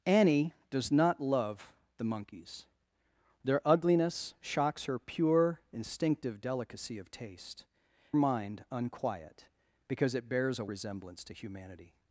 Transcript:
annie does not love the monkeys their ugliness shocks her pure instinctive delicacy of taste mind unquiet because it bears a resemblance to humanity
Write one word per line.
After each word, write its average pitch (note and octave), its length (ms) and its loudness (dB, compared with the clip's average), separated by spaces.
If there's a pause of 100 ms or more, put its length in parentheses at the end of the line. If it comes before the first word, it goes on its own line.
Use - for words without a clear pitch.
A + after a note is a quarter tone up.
annie E3+ 500 6 (160)
does C3+ 200 -2
not E3 300 4
love B2 540 -2 (220)
the A2+ 60 -6
monkeys G#2 640 -8 (800)
their C3+ 200 2
ugliness E3+ 800 2
shocks - 440 -2
her C3 120 -4
pure E3 640 2 (100)
instinctive B2 720 -2
delicacy B2 560 -8
of F#2 140 -14
taste - 560 -16 (480)
mind A#2 560 0
unquiet A#2+ 800 -6 (400)
because C3 260 0
it A#2 140 -6
bears B2+ 300 -2
a G#2 100 -6
resemblance F#2+ 560 -10
to - 80 -16
humanity F#2+ 600 -14 (180)